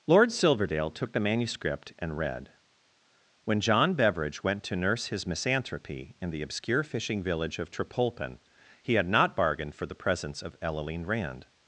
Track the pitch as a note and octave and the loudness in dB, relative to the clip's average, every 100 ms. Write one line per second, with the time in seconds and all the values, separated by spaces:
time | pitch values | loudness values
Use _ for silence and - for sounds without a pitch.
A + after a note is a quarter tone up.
0 | - F3+ A#3+ - E3+ A#2 F#2+ D#2 D#2 - | 8 8 8 4 4 4 2 0 0 -4
1 | B2 B2+ G#2 A2+ A#2 - D#2+ C#2+ - - | -4 0 2 2 0 -4 -4 -4 -10 -8
2 | E2 D2+ D2+ B1+ C#2+ _ _ _ _ _ | -6 -2 -4 -4 -12 _ _ _ _ _
3 | _ _ _ _ - G#2+ G2+ A2 D#3+ E3 | _ _ _ _ -2 0 4 4 4 4
4 | A2 F2 D2+ - F#2+ G2+ - F#2+ F#2 A#2 | 2 2 -4 -2 -2 -2 -4 0 0 0
5 | - G2+ - E2 B2+ C3 - D2 - C#2 | -4 -6 -4 -4 -2 -2 -4 -10 -8 -10
6 | E2 - F2+ D#2 D2+ - - B2+ D3+ A#2 | -12 -8 -6 -6 -6 -8 -2 -2 -2 -6
7 | - G#2 F#2 D#2+ D#2+ - E2+ - F#2+ - | -4 -4 -2 -2 -2 -4 -8 -6 -6 -2
8 | A#2+ - C2 B1+ _ _ - - - A2 | -2 -2 -10 -10 _ _ -20 -14 0 2
9 | F2+ A2 E3+ - E2+ D2+ D2 - D#2 D#2 | 4 4 2 2 0 0 -6 -6 -8 -4
10 | G2+ F2+ D2+ D2 F2+ - E2+ D#2 D2+ E2 | -2 -2 -4 -8 -12 -6 -4 -4 -4 -6
11 | E2+ A2+ D#2+ B1+ - _ | -4 -4 -4 -8 -18 _